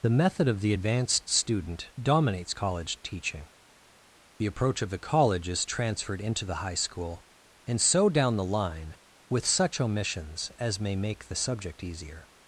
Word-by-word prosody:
The 115 - +2
method 155 +7 +4
of 110 -6 +1
the 105 0 +2
advanced 110 +5 +2
student 90 -6 +1
dominates 125 - +2
college 90 -2 -4
teaching; 80 -5 -6 0.9
the 110 - -1
approach 130 +6 -1
of - - -3
the 95 - -5
college 100 - +2
is 90 0 +1
transferred 110 -4 -3
into 110 0 -2
the 90 -4 -5
high 95 -1 -5
school, 85 -1 -3 0.4
and 120 -1 -1
so 195 +4 +7
down 130 - +3
the 95 - -1
line, 85 -6 -4 0.3
with 125 -2 0
such 180 -7 +3
omissions 100 -8 -3
as 115 -5 -2
may 100 -2 -3
make 105 +2 -4
the 95 - -10
subject 100 -6 -3
easier. 80 -2 -12
100 Hz, 165 wpm, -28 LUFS, 90-120 Hz, 0.9 s, so